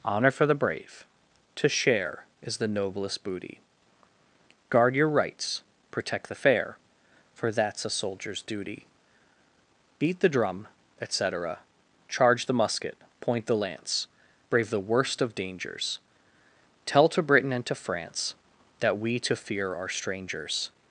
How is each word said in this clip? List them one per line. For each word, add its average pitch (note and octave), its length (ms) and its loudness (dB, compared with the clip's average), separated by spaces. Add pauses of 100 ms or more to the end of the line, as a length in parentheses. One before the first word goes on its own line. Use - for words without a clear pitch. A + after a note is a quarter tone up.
Honor A2+ 280 4
for D3 160 0
the D3 80 2
brave - 500 -4 (500)
to - 140 0
share F#2+ 500 0 (220)
Is A2+ 160 -8
the A2+ 100 -2
noblest G2 560 -4
booty; - 360 -8 (1120)
Guard B2 240 6
your D3+ 140 4
rights, - 520 -2 (300)
protect - 360 -6
the G#2 80 -8
fair, A2+ 420 2 (580)
For A#2 160 -2
that's G#2 340 0
a G#2+ 40 -2
soldier's F#2+ 520 -6
duty. G2+ 460 -10 (1120)
Beat F3 220 0
the G3 80 6
drum, G#2+ 360 0 (340)
et - 140 -8
cetera. F2+ 440 -2 (520)
Charge A#2+ 380 4
the C3 60 0
musket, - 420 0 (280)
point A#2+ 220 -2
the A#2+ 100 2
lance, - 520 -4 (420)
Brave A#2 220 2
the A2 80 0
worst A2+ 420 0
of A#2 140 -2
dangers; F#2 640 -8 (880)
Tell C#3+ 220 6
to - 120 2
Britain C#3 320 4
and B2 140 -4
to - 80 -2
France, - 580 -6 (460)
That G#2 180 2
we A2+ 220 -2
to - 160 0
fear G2 400 -4
are F2+ 140 -6
strangers. F#2 840 -6 (180)